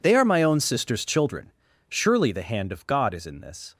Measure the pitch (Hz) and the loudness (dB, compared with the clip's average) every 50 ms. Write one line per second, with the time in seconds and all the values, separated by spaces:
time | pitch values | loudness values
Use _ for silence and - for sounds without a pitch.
0 | - 170 226 262 262 226 185 165 160 156 156 151 - - 131 110 - - 120 104 | 4 6 4 6 4 4 4 4 4 4 4 2 2 0 -2 -2 -2 -4 -4 -4
1 | - - - 156 151 - - 71 - - _ _ _ _ _ _ _ _ - - | -4 -2 0 0 0 0 -2 -8 -12 -16 _ _ _ _ _ _ _ _ -8 -2
2 | - 214 240 240 175 113 90 92 85 85 113 104 95 95 90 87 - - 139 143 | 2 2 4 4 2 2 0 -4 -6 -4 -4 -4 -4 -6 -8 -10 -4 -2 0 0
3 | 127 104 - 85 - 82 71 71 - 65 - - - - _ | 0 -2 -2 -6 -12 -12 -14 -14 -16 -16 -16 -16 -18 -18 _